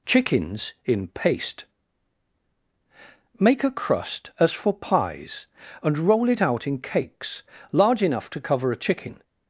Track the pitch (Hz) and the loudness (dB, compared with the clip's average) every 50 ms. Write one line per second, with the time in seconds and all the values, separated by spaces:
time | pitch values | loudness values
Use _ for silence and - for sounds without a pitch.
0 | _ - - 254 254 - 156 107 80 80 98 107 - - - _ _ - 117 98 | _ 4 2 2 4 4 0 0 0 -2 -6 -8 -8 -10 -14 _ _ 0 0 0
1 | 95 90 _ - - 180 143 - - - - - - _ _ _ _ _ _ _ | -2 -6 _ 0 0 0 0 0 -6 -12 -12 -14 -20 _ _ _ _ _ _ _
2 | _ _ _ _ _ _ _ _ _ _ _ _ _ _ _ _ _ _ _ - | _ _ _ _ _ _ _ _ _ _ _ _ _ _ _ _ _ _ _ -20
3 | - - - _ _ _ _ _ 190 220 269 262 - 269 269 - - - 123 87 | -20 -20 -20 _ _ _ _ _ 4 4 4 4 0 -2 -2 -4 0 0 0 0
4 | - - - - - - _ - 165 160 - - - 208 196 - - - 202 160 | 0 -8 -12 -12 -14 -18 _ 2 2 2 2 0 -2 -2 -2 -2 -2 0 2 2
5 | 104 87 78 71 73 - - - - _ _ _ - - - - - 156 151 147 | 2 0 -6 -10 -14 -14 -16 -16 -18 _ _ _ -20 -20 -20 -4 -2 -2 0 2
6 | 165 185 220 220 240 240 247 214 196 143 120 113 - 143 139 131 - - - 175 | 4 4 4 4 4 0 2 2 2 0 0 -2 -2 -4 -6 -6 -8 -2 -2 -2
7 | 131 - _ _ - - - - _ _ - - - _ - 156 196 226 254 208 | -2 -2 _ _ -14 -12 -12 -14 _ _ -20 -20 -14 _ 2 4 4 4 4 2
8 | 208 170 131 107 - - - 156 123 - 147 127 127 127 117 - - - - - | 2 0 0 -2 -4 -8 -12 -12 -2 -2 -2 0 0 -2 -2 -2 -2 -2 -2 -2
9 | - - - - _ _ _ _ _ | -4 -14 -16 -16 _ _ _ _ _